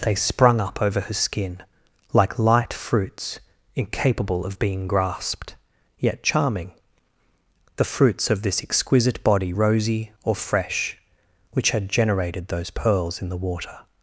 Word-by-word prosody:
They 105 Hz, -3 st, +1 dB
sprung 115 Hz, +4 st, +5 dB
up 100 Hz, -2 st, -4 dB
over 100 Hz, -1 st, +1 dB
her 110 Hz, -, -7 dB
skin, 95 Hz, -3 st, -2 dB, 0.5 s
like 100 Hz, +5 st, +3 dB
light 115 Hz, +1 st, +4 dB
fruits 100 Hz, -5 st, -3 dB, 0.4 s
incapable 95 Hz, -8 st, -1 dB
of 95 Hz, 0 st, -7 dB
being 95 Hz, -3 st, -2 dB
grasped 95 Hz, -2 st, -2 dB, 0.4 s
yet -, -, -1 dB
charming, 110 Hz, -, +1 dB, 1.1 s
the -, -, +4 dB
fruits -, -, +2 dB
of 105 Hz, -3 st, +1 dB
this 100 Hz, -4 st, 0 dB
exquisite 125 Hz, -2 st, +2 dB
body 95 Hz, -4 st, +2 dB
rosy 110 Hz, +2 st, +1 dB
or 110 Hz, -, +1 dB
fresh, -, -, -1 dB, 0.5 s
which -, -, +2 dB
had 100 Hz, -3 st, -2 dB
generated 95 Hz, -5 st, 0 dB
those 85 Hz, 0 st, -5 dB
pearls 95 Hz, -6 st, 0 dB
in 90 Hz, -, -5 dB
the 90 Hz, -, -5 dB
water. 90 Hz, -1 st, -6 dB
100 Hz, 135 wpm, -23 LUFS, 95-110 Hz, 1.1 s, sprung